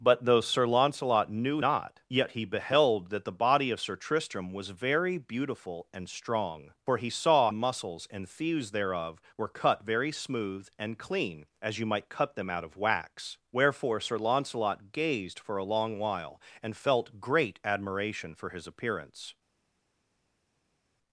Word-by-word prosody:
But 125 0 +6
though 120 -2 +7
Sir 120 +2 +3
Launcelot 125 -2 +4
knew 125 +8 -1
not, - - +1
yet 130 +1 +2
he 115 -3 -4
beheld 110 -8 +3
that 105 -1 -4
the 90 - -8
body 140 -3 +5
of 110 - -2
Sir - - -3
Tristram 150 - -3
was 100 0 -8
very 150 - +1
beautiful 120 - -6
and 90 -2 -10
strong, 90 -11 -4
for 130 -2 +3
he 120 +1 -5
saw 155 -2 +5
muscles 120 -7 -3
and 95 -4 -10
thews 155 - -3
thereof 90 -6 -3 0.2
were - - -3
cut - - +1
very 115 +7 +1
smooth 105 -10 -5
and 110 +1 -6
clean 90 - -3 0.2
as 110 0 -3
you 115 - -2
might 105 -2 -1
cut - - -1
them 95 -2 -6
out 85 -1 -3
of 80 - -17
wax, - - -1
wherefore 130 -4 +3
Sir - - -2
Launcelot 110 -4 0
gazed 130 - -2
for - - -6
a 95 - -3
long 110 0 -1
while 105 0 -4 0.2
and 110 -1 -7
felt 120 -6 0
great 130 - +2
admiration 100 -3 -3
for - - -9
his - - -11
appearance. - - -6
110 Hz, 160 wpm, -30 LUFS, 100-130 Hz, 0.2 s, though